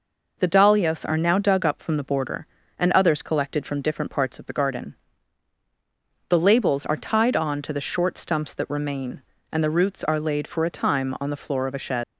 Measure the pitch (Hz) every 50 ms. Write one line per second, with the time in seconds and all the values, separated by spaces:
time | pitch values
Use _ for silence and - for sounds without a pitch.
0 | _ _ _ _ _ _ _ _ 190 170 - 196 196 208 214 214 185 160 160 -
1 | - - 156 160 165 170 175 202 196 202 190 190 175 156 - _ - - 156 147
2 | 139 - 143 135 131 - - - - _ _ _ _ _ _ - 165 180 - 190
3 | 190 180 151 - - - 160 147 139 - - 151 - - 147 143 135 151 - -
4 | 147 - - - 135 131 - - - - - - 139 139 127 123 - - 147 _
5 | _ _ _ _ _ _ _ _ _ _ _ _ _ _ _ _ _ _ _ _
6 | _ _ _ _ _ _ - 165 165 196 208 - 214 175 139 143 - - 160 147
7 | - - - 214 226 247 240 165 160 151 143 147 143 - 139 143 - - - -
8 | 175 185 - - - - 165 151 151 - - - 151 - 147 147 147 143 143 135
9 | 135 123 131 143 _ _ _ _ _ _ - 160 156 151 156 170 185 202 - -
10 | - - 156 151 156 156 147 147 147 - - 160 160 175 - - - 202 151 135
11 | 135 131 131 - 139 143 147 - - - 143 131 131 135 131 135 - - 135 123
12 | 120 _ _